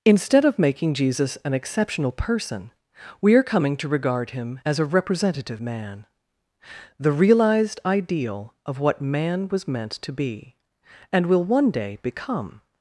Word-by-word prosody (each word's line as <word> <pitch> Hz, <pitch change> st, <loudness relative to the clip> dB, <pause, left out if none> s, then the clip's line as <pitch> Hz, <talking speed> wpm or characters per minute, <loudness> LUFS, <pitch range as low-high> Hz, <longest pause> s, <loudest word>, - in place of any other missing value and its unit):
Instead 225 Hz, +7 st, +6 dB
of 290 Hz, -5 st, +3 dB
making 150 Hz, -2 st, +1 dB
Jesus 135 Hz, 0 st, 0 dB
an 145 Hz, -, -2 dB
exceptional 150 Hz, 0 st, -2 dB
person, 125 Hz, -, -5 dB, 0.5 s
we 210 Hz, +4 st, +7 dB
are 260 Hz, -, +8 dB
coming 165 Hz, -, 0 dB
to 150 Hz, -, -5 dB
regard 130 Hz, -5 st, -1 dB
him 125 Hz, +1 st, -8 dB
as 150 Hz, 0 st, 0 dB
a 160 Hz, -, +2 dB
representative 175 Hz, -, -1 dB
man, 110 Hz, -3 st, -9 dB, 0.9 s
the 150 Hz, +2 st, +2 dB
realized 220 Hz, +5 st, +4 dB
ideal 155 Hz, -, -3 dB
of 140 Hz, -1 st, -7 dB
what 145 Hz, 0 st, 0 dB
man 165 Hz, +7 st, -2 dB
was 195 Hz, -1 st, -3 dB
meant 115 Hz, -6 st, -5 dB
to 150 Hz, -, -8 dB
be, 125 Hz, -3 st, -7 dB, 0.6 s
and 185 Hz, -2 st, +3 dB
will 180 Hz, 0 st, +4 dB
one 250 Hz, +6 st, +3 dB
day 105 Hz, -, -6 dB
become. 125 Hz, -1 st, -6 dB
150 Hz, 150 wpm, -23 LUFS, 125-195 Hz, 0.9 s, are